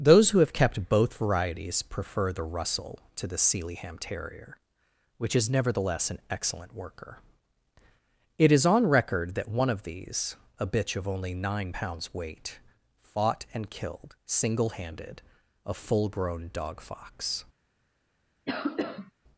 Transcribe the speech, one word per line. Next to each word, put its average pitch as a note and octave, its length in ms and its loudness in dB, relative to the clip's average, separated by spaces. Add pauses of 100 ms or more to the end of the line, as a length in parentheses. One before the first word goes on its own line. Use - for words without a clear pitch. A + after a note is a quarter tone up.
Those F#3 280 10
who G3 80 6
have D#3 120 6
kept A#2 380 2
both G#2+ 260 4
varieties F2+ 680 -2
prefer F#2+ 500 -4
the E2+ 80 -6
Russell E2 560 -4 (180)
to - 120 -6
the F2 80 -6
Sealyham E2+ 640 -2
Terrier, D#2+ 580 -10 (640)
which A#2 160 -2
is A2 120 2
nevertheless A2 640 0
an E2+ 80 -6 (100)
excellent - 460 -6
worker. - 460 -14 (1200)
It D#3 120 8
is C#3+ 140 6
on G#3 220 6
record F#2+ 480 2
that G2 120 -2
one A#2+ 220 0
of G2+ 140 -4
these, - 540 -8 (220)
a A2 60 -2
bitch G2+ 300 -2
of F#2+ 120 -4
only F#2 280 -4
nine G2 360 -4
pounds F2 440 -8
weight, - 480 -10 (400)
fought - 520 -2
and A2 160 -6
killed, - 460 -10 (100)
single A2+ 440 0
handed, E2 520 -10 (440)
a G2 80 -6
full G#2+ 340 0
grown F2 460 -4
dog D#2+ 260 -8
fox. - 640 -10 (1900)